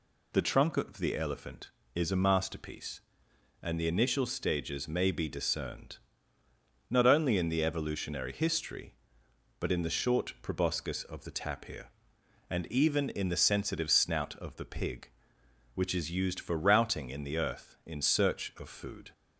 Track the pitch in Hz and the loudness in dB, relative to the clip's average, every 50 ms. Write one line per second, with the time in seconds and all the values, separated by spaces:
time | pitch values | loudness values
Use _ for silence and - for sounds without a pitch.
0 | _ _ _ _ _ _ - 98 87 - - 135 147 165 - 147 110 - - - | _ _ _ _ _ _ 2 2 2 4 4 4 4 6 4 0 -2 -2 -4 -2
1 | 90 76 52 71 80 73 71 - - 69 65 - - - _ _ _ _ _ 87 | 0 0 2 0 0 -2 -2 -4 -6 -12 -12 -12 -16 -20 _ _ _ _ _ -2
2 | 85 80 95 92 95 98 95 95 - - - - - - 104 - - - - - | 0 2 2 4 4 4 4 4 2 -2 -8 -10 -10 -12 -12 -10 -10 -12 -12 -12
3 | _ _ _ _ _ _ _ _ _ _ _ _ - 85 82 82 82 82 82 95 | _ _ _ _ _ _ _ _ _ _ _ _ -4 -2 0 2 2 2 4 2
4 | 120 131 - 139 127 - - - - 90 80 73 67 - 71 69 69 82 80 87 | 2 2 2 0 -2 -2 -4 -2 0 0 0 0 -2 -4 -6 -6 -4 -4 0 2
5 | 95 95 85 78 80 73 69 69 - - - 76 69 62 55 55 57 - - - | 2 2 2 0 -2 -2 -4 -4 -4 -2 -2 -2 -4 -6 -8 -10 -14 -16 -18 -18
6 | _ _ _ _ _ _ _ _ _ _ _ _ _ _ _ _ _ _ 123 127 | _ _ _ _ _ _ _ _ _ _ _ _ _ _ _ _ _ _ 2 6
7 | 120 123 139 160 160 139 110 95 85 82 82 80 78 80 80 82 78 78 76 - | 8 8 8 6 6 4 4 4 4 2 2 2 2 2 0 0 -2 -2 -2 -2
8 | - 80 76 67 64 65 - - 160 160 - - - - - - - - - _ | -4 -4 -4 -4 -4 -6 -2 -2 -2 0 0 -2 -4 -6 -10 -10 -10 -12 -20 _
9 | _ _ _ - _ _ _ _ _ _ _ _ - 82 90 87 85 82 - - | _ _ _ -20 _ _ _ _ _ _ _ _ 0 0 2 2 2 0 -2 0
10 | - 123 123 123 - - - - - - 87 80 87 82 - - - 80 76 - | 2 2 2 2 0 -2 -10 -8 -6 -6 0 2 2 2 0 -2 -4 -6 -6 -6
11 | - - 76 73 - 82 - - - 76 73 - - - - - - - _ _ | -6 -8 -10 -10 -10 -8 -8 -4 -4 -4 -6 -6 -10 -12 -12 -12 -14 -16 _ _
12 | _ _ _ _ _ _ _ _ _ _ 90 87 85 - - 127 147 160 143 143 | _ _ _ _ _ _ _ _ _ _ -4 -4 -2 0 2 2 4 4 2 2
13 | 143 131 - 98 98 92 87 - - - 104 101 98 - 95 82 80 78 - - | -2 -2 -2 0 0 0 2 2 2 2 2 2 0 -2 -2 -2 0 2 2 0
14 | - - 82 78 73 - - - 90 76 - - - - - - 101 76 64 60 | 2 2 0 -2 -2 -4 -8 -10 -10 -10 -8 -10 -10 -8 -4 -4 -2 -4 -4 -8
15 | - - _ _ _ _ _ _ _ - _ _ _ _ _ 95 92 - - 90 | -12 -20 _ _ _ _ _ _ _ -20 _ _ _ _ _ -2 -2 0 0 -2
16 | 80 82 87 92 95 92 85 - - - 85 78 78 98 104 110 117 110 - 85 | -2 0 0 0 0 0 -2 -4 -4 -2 -2 2 4 6 6 6 4 2 -2 -6
17 | 67 62 65 73 71 69 73 82 80 67 62 - - - - _ _ - 80 73 | -6 -6 -6 -6 -4 -2 0 0 0 -2 -2 -8 -12 -20 -20 _ _ -8 -6 -4
18 | 71 - - - 101 92 - - - - _ - 76 - - - - 67 57 50 | -2 0 2 2 2 2 2 -2 -8 -12 _ -12 -14 -14 -12 -12 -10 -10 -10 -12
19 | - - - _ _ _ _ | -16 -20 -20 _ _ _ _